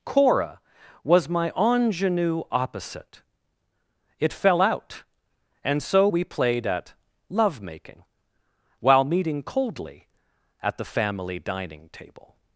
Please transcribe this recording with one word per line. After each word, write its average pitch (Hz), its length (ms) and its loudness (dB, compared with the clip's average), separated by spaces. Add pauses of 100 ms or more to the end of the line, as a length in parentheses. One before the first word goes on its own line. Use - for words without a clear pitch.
Cora 117 540 2 (440)
was 156 260 2
my 170 220 -2
ingenue 180 1000 0
opposite, - 720 -6 (1000)
it 160 140 0
fell 180 280 2
out, - 420 -2 (600)
and 143 180 0
so 190 260 4
we 175 200 2
played 120 420 0
at 90 280 -4 (340)
love 180 320 0
making, 90 440 -14 (760)
while 135 240 6
meeting 156 380 -2
coldly 135 680 -6 (520)
at - 180 -4
the 113 80 -6
family 95 540 -4
dining 82 500 -8
table. - 480 -20 (180)